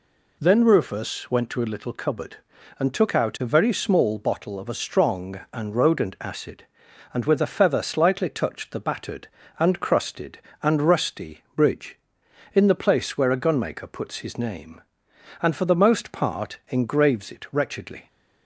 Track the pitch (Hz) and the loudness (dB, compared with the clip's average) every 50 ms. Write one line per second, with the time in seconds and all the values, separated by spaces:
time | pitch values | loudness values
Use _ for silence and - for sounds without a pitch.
0 | _ _ _ _ _ _ _ _ 139 170 202 233 233 233 214 175 - - - 107 | _ _ _ _ _ _ _ _ 4 4 4 6 6 6 6 6 4 0 -6 -8
1 | 110 - - - - - 127 120 120 117 - 127 117 110 110 101 - 117 110 - | -6 -8 -10 -10 -6 -2 0 0 0 0 -4 -4 -2 -2 -4 -6 -6 -10 -10 -4
2 | - 143 123 104 - - - - _ _ _ _ - - - _ 135 135 131 - | -6 -4 -4 -4 -10 -12 -14 -20 _ _ _ _ -20 -20 -6 _ -4 -4 2 0
3 | 220 - - 151 117 110 - - 127 117 127 156 196 247 220 - - - 190 175 | 0 2 2 0 0 0 -2 -6 -4 2 2 4 4 2 -2 -2 0 2 4 4
4 | 131 107 110 107 - 120 107 - - - 101 95 98 117 113 - - - - 196 | 4 2 0 -2 -2 -2 -2 -2 -6 -10 -10 -8 -8 -8 -8 -8 -10 -2 2 2
5 | 170 127 98 92 90 95 98 - - _ - 120 110 104 104 117 131 165 160 - | 4 4 2 -2 -6 -8 -10 -12 -14 _ -8 -8 -6 -4 0 2 4 4 4 2
6 | 113 95 - _ - 101 92 - - - 87 - - _ _ _ _ _ _ - | -2 -4 -4 _ -10 -10 -10 -10 -12 -14 -14 -16 -20 _ _ _ _ _ _ -20
7 | - _ - 127 110 147 156 135 156 - - - 202 170 143 113 - - - 160 | -20 _ -6 -2 2 2 2 2 0 -4 2 2 2 2 4 -2 -4 -4 0 2
8 | 160 185 190 - 185 123 - - 156 - - - - _ - - - 156 143 - | 2 2 2 0 -4 -6 -2 -4 -4 -4 -4 -10 -16 _ -10 -6 -6 -6 -6 -6
9 | - - 80 69 - - _ _ - - _ - 165 180 180 - - - 170 127 | -8 -10 -12 -12 -14 -20 _ _ -20 -20 _ 0 0 0 0 -2 0 2 2 2
10 | - - - - 73 69 - - _ - - _ - 151 156 147 147 160 180 156 | 2 -4 -12 -12 -14 -14 -14 -20 _ -20 -16 _ 0 0 2 2 4 4 2 2
11 | - - _ - 92 80 78 - _ _ _ - 151 127 82 - - - - _ | 0 -6 _ -10 -12 -12 -14 -18 _ _ _ 2 2 2 2 -2 -10 -20 -20 _
12 | _ _ _ _ _ _ _ _ - - _ 202 202 202 185 - - 208 170 123 | _ _ _ _ _ _ _ _ -20 0 _ 4 4 4 2 2 2 2 2 2
13 | - - - - 135 127 131 127 - 165 156 131 104 80 76 - - 92 - - | 0 -4 -2 0 0 0 0 2 0 0 0 0 -2 -4 -6 -12 -14 -14 -10 -10
14 | - - - - - 104 - - 120 117 95 78 76 78 80 - _ _ _ _ | -10 -8 -10 -10 -10 -8 -6 -6 -6 -6 -6 -8 -12 -16 -20 -20 _ _ _ _
15 | _ _ _ _ _ - - - - 165 151 - 185 170 180 165 190 226 233 - | _ _ _ _ _ -20 -8 -2 -2 -2 0 0 0 2 4 6 6 4 4 2
16 | - - - - 151 110 80 90 107 - - - _ _ 135 127 120 113 - 147 | -2 -12 -6 -4 -4 -4 -2 -6 -8 -10 -10 -20 _ _ -2 -2 -2 0 2 4
17 | 147 147 127 104 - - - - - - - 143 139 - - - 92 - - - | 4 4 2 0 -6 -14 -16 -16 -16 -6 -4 -4 -4 -4 -6 -12 -12 -12 -16 -16
18 | - _ _ _ _ _ _ _ _ | -18 _ _ _ _ _ _ _ _